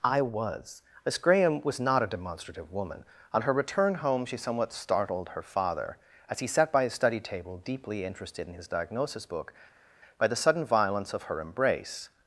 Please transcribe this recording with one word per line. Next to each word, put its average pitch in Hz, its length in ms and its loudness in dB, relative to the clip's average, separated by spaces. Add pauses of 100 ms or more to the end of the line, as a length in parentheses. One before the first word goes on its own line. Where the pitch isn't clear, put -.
I 131 180 4
was 110 600 -4 (240)
Miss - 120 0
Graham 170 440 6
was 139 180 -2
not 131 240 4
a 107 40 0
demonstrative 90 640 -8
woman. 90 320 -6 (300)
On 110 80 4
her 131 120 2
return 190 420 2
home 135 300 0
she 123 120 -8
somewhat 117 340 -2
startled 92 580 -2
her - 120 -8
father, 87 560 -2 (320)
as - 100 -4
he 127 80 -4
sat 156 240 4
by 131 120 6
his 123 100 0
study 113 260 2
table, 90 460 -8
deeply 107 400 -6
interested 95 420 -8
in 87 60 -12
his 87 140 -14
diagnosis 107 580 -4
book, 80 300 -8 (640)
by 113 80 4
the 113 100 2
sudden 160 280 4
violence 101 500 2
of 101 100 -6
her 78 160 -4
embrace. 85 680 -2 (160)